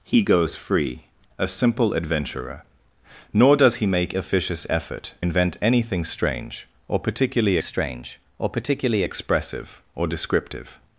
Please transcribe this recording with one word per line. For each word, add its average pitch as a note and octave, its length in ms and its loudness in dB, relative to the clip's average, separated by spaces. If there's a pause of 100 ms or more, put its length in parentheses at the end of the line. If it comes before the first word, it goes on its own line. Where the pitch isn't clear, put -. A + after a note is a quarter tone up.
He A#2 200 2
goes F2 320 2
free, D2 480 -4 (340)
a F#2+ 100 -2
simple A#2 460 0
adventurer. D2 680 -4 (720)
Nor B2+ 220 8
does C3+ 200 4
he A2 100 -2
make F2+ 300 0
officious F2+ 540 0
effort - 500 -4
invent F2 400 0
anything A2 440 0
strange B1 640 -4 (220)
or F#2+ 120 0
particularly G#2+ 600 2
strange C2+ 580 -6 (200)
or G#2 120 -2
particularly A#2+ 540 0
expressive D2+ 800 -4 (140)
or E2+ 120 -2
descriptive. - 720 -4 (200)